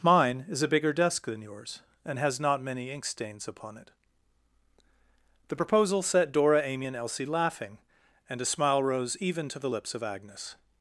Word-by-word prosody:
Mine 145 -8 +6
is 145 - -2
a - - +4
bigger 155 0 +3
desk 170 +1 +2
than 110 -1 -7
yours, 105 -1 -12 0.2
and - - -6
has 145 -3 0
not 140 -2 +2
many 130 -1 -7
ink 140 -1 -9
stains 105 -3 -7
upon - - -13
it." - - -22 1.6
The - - -4
proposal 200 +2 +3
set 180 -4 +3
Dora, 150 +1 +5
Amy, 135 -1 -4
and 130 0 -6
Elsie 120 +3 -5
laughing, 160 -9 -2 0.5
and 125 -1 -7
a - - -3
smile 140 0 +3
rose 130 -3 -1
even 170 -6 -3
to 145 - -9
the 140 -1 -4
lips 115 -2 -4
of 120 - -7
Agnes. 100 -1 -9
135 Hz, 185 wpm, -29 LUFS, 125-155 Hz, 1.6 s, Mine